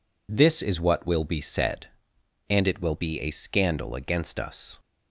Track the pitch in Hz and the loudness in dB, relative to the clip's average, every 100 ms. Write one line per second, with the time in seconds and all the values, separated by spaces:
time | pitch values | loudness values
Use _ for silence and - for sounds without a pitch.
0 | _ _ - 110 156 - - 85 85 82 | _ _ -6 4 4 4 0 2 2 2
1 | - 82 78 78 - - 60 - - _ | 2 0 0 -4 -2 0 0 -2 -12 _
2 | _ _ _ _ _ 101 95 87 87 78 | _ _ _ _ _ 2 2 0 -2 -2
3 | 80 78 76 - - 101 92 80 55 62 | -4 -4 -4 -4 -2 2 2 0 -4 -8
4 | 69 87 80 - - - - - _ _ | -4 -2 -2 -4 -6 -10 -10 -12 _ _
5 | _ | _